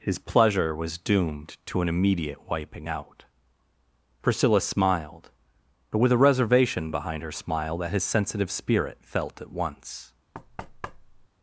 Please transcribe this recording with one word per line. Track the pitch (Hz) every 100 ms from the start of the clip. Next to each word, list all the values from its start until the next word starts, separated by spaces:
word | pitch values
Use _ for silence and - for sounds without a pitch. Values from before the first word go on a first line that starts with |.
His | - 92
pleasure | - 127 113 95 80
was | 78 82 -
doomed | - 101 85 73 78 - -
to | 92
an | 87
immediate | 87 98 90 76 73 -
wiping | 80 76 87 80
out. | 78 - - - _ _ _ _ _ _ _ _ _
Priscilla | - 117 127 104
smiled, | - - 95 87 76 82 - _ _ _ _ _ _
but | 107
with | 120
a | 120
reservation | 139 127 110 127 131 - 80
behind | 78 80 78
her | 80
smile | - - 80 78 85
that | 87
his | 98
sensitive | - 110 98 104 98
spirit | - - 110 71 -
felt | _ 95 76 -
at | -
once. | 90 82 73 - - - _ _ - - - - - - - - - - _